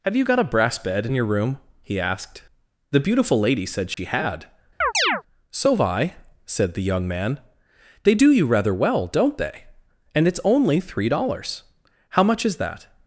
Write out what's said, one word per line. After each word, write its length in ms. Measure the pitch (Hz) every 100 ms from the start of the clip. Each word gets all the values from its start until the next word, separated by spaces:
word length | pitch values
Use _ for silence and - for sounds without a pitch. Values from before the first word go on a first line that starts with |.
"Have 120 | 196
you 100 | 240
got 140 | 262 247
a 40 |
brass 360 | 170 113 117 -
bed 260 | 92 98
in 80 | 113
your 120 | 131
room?" 340 | 110 104 113 139 - _
he 180 | - 98
asked. 440 | 87 95 - - - _ _ _ _
The 80 | 139
beautiful 400 | 143 247 240 120
lady 260 | 104 131
said 260 | 90 - 90
she 140 | -
had. 420 | 90 127 151 85 - _ _ _ 539 - 480 330 _ _ _
"So've 300 | - 277 233
I," 340 | 101 92 165 - - _
said 300 | - - 95
the 80 | 95
young 260 | 95 92 90
man. 320 | 87 104 143 - _ _ _ - _
"They 120 | 202
do 160 | 220 285
you 160 | 269 135
rather 280 | 110 101
well, 320 | 92 165 247 90
don't 320 | 151 269 -
they? 260 | 73 - - - _ _ _
And 140 | 151 170
it's 120 | 175
only 360 | 190 269 226 151
three 280 | - - 107
dollars. 540 | 151 254 - - - _ _ _ _ _
How 120 | -
much 220 | 196 226
is 120 | 226 -
that?" 280 | 85 85 - _